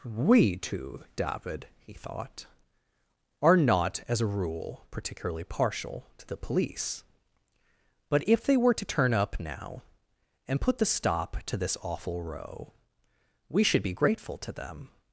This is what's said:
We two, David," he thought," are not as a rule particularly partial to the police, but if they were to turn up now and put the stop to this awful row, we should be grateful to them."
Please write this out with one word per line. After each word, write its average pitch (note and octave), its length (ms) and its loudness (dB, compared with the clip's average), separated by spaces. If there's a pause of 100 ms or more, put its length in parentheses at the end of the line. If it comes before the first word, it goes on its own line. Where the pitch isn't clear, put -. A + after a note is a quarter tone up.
We A#2+ 540 6
two, - 460 -6 (120)
David," E2 520 -4 (120)
he - 140 -20
thought," - 540 -10 (920)
are F3 160 8
not G2 500 2
as A#2 140 0
a A#2 40 2
rule F2 680 -4
particularly E2+ 520 -6
partial - 640 -4 (100)
to - 80 -20
the - 120 -6
police, - 680 -4 (1040)
but D3 180 2
if A3+ 160 4
they C#4 140 4
were A#3+ 160 4
to - 120 -4
turn B2+ 280 2
up G2+ 260 0
now E2 440 -8 (640)
and C3+ 140 0
put - 180 2
the A3 60 4
stop E2+ 600 -2
to - 120 -4
this F2+ 260 -2
awful F2 400 -4
row, D2 500 -10 (760)
we F3 140 2
should C3 200 2
be F2+ 100 -2
grateful E3+ 440 0
to - 140 -10
them." E2+ 400 -10 (220)